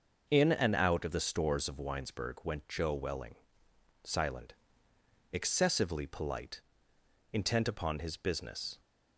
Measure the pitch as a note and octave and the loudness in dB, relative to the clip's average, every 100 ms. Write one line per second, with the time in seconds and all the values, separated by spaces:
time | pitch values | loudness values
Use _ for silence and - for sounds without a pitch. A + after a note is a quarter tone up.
0 | _ _ _ D3 D3+ E3 A#2 G2 F2+ E2+ | _ _ _ 6 6 6 4 4 4 4
1 | E2 E2 - - D#2 C#2+ D2 C#2+ C#2 C2+ | 0 -2 -2 0 2 0 -2 -6 -4 -4
2 | C2 - B1 B1+ F2 D#2 - - D#2+ D2 | -6 -8 -8 -6 -4 -6 -6 -2 0 0
3 | C2+ C#2 A#1 - _ _ _ _ _ _ | -2 -4 -8 -14 _ _ _ _ _ _
4 | - F2 D2 B1+ A#1 - _ _ _ _ | -4 0 0 -2 -12 -20 _ _ _ _
5 | _ _ _ F2+ - - F3+ - F#2 D#2+ | _ _ _ -4 -2 2 2 2 0 0
6 | C#2+ - D2 A#1+ - - _ _ _ _ | -4 -4 -2 -2 -6 -14 _ _ _ _
7 | _ _ _ G#2+ G2 A2+ A2+ - D#2+ D2+ | _ _ _ -2 2 2 0 0 -2 -2
8 | D#2+ - F#2+ E2 A1+ - - - _ _ | -4 -4 -2 -2 -6 -8 -10 -12 _ _
9 | _ | _